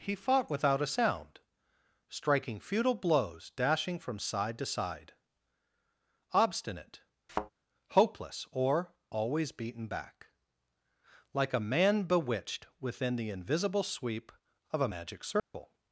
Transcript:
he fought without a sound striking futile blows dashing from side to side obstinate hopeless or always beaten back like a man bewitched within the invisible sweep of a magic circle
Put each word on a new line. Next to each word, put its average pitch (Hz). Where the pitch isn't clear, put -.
he 202
fought 254
without 139
a 98
sound 113
striking 131
futile 233
blows 127
dashing 156
from 110
side 110
to 135
side 85
obstinate 175
hopeless -
or 135
always 131
beaten 113
back 82
like 135
a 120
man 185
bewitched 151
within 123
the 113
invisible 165
sweep -
of 147
a 127
magic 90
circle -